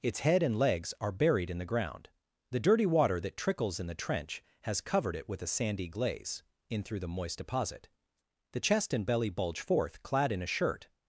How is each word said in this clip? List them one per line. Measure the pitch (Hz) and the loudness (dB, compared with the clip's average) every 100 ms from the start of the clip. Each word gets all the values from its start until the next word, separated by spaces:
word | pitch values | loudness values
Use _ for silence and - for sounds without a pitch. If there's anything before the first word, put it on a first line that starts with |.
Its | 123 - | -2 0
head | 147 180 | 4 4
and | 156 107 | 4 4
legs | 135 85 82 - | 2 2 -4 -4
are | 107 | -6
buried | 95 156 117 87 | 2 4 4 0
in | 87 | -4
the | |
ground. | 90 117 82 - - _ _ _ _ | -2 -2 -2 -8 -18 _ _ _ _
The | 127 | 0
dirty | 135 220 | 4 6
water | 202 160 123 90 | 6 4 4 2
that | 95 - | -2 -2
trickles | - - 110 87 | -2 0 -2 -2
in | 85 | -6
the | |
trench | 85 - 113 76 - _ _ | -6 -2 -2 -2 -12 _ _
has | - 104 | -4 -4
covered | - 196 117 | 0 0 0
it | 85 - | -4 -6
with | 95 | -6
a | 87 | -4
sandy | - 110 101 90 | -2 -2 -2 -4
glaze, | 95 120 69 - - _ _ _ | -2 -2 -2 -8 -10 _ _ _
in | 110 | -6
through | 98 104 | -4 -6
the | 90 | -4
moist | 87 85 - | -4 -6 -6
deposit | - 127 107 62 - _ _ _ _ _ _ | -6 -4 -4 -8 -20 _ _ _ _ _ _
the | 120 | -4
chest | - 208 - | 2 2 2
and | 123 98 | 0 2
belly | 117 113 | 0 0
bulge | 92 87 80 | 0 -2 -2
forth, | - 175 76 - | 0 2 2 -6
clad | - 135 143 | -2 0 0
in | 92 | -2
a | 90 | -2
shirt. | - 156 - - _ | 0 0 -2 -10 _